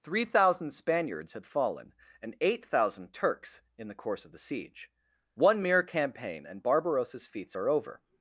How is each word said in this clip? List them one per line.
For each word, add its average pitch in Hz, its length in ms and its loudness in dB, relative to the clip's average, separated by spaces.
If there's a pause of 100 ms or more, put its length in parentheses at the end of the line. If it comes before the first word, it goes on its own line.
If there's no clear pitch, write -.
Three 214 220 -2
thousand 185 460 4
Spaniards 131 640 -2
had 104 120 -14
fallen, 95 480 -2 (280)
and 110 200 -10
eight 220 240 0
thousand 101 480 0
Turks, - 480 -4 (160)
in 110 100 -12
the 101 80 -12
course - 300 -4
of 85 60 -20
the 85 80 -18
siege. - 520 -10 (440)
One 196 280 6
mere 180 220 4
campaign 120 640 -4
and 92 180 -16
Barbarossa's 135 640 0
feats 95 300 -10
are 98 140 -2
over. 143 320 -2 (200)